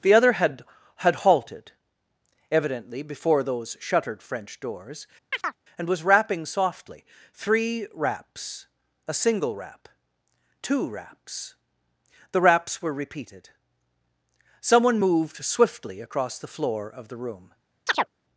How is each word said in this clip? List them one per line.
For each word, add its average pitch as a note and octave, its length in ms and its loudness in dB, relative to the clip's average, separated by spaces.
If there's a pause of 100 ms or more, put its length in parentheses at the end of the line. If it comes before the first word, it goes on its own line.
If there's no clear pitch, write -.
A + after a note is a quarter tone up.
The G3 120 6
other A#3 200 8
had D#3 300 -2 (340)
had F3 180 4
halted D3 560 2 (800)
evidently C3 500 -2
before D3+ 420 0
those A#2+ 360 -6
shuttered C3+ 420 -2
French - 380 -10
doors, A2+ 480 -12 (720)
and E3+ 80 -4
was E3+ 160 -2
rapping G3 420 4
softly, - 600 -6 (280)
three A3+ 640 0
raps, - 720 -6 (400)
a D#3 80 -4
single F3 400 0
rap, G2 320 -14 (760)
two A#3+ 260 -2
raps. - 680 -12 (760)
The F#3 80 2
raps E3+ 420 4
were D#3+ 100 -4
repeated. C3+ 580 -12 (1120)
Someone A#3 380 4
moved E3 480 0
swiftly G#2+ 560 0
across B2 380 -4
the - 80 -14
floor A2 420 -4
of A2+ 200 -16
the B2 80 -12
room. A2 360 -10 (840)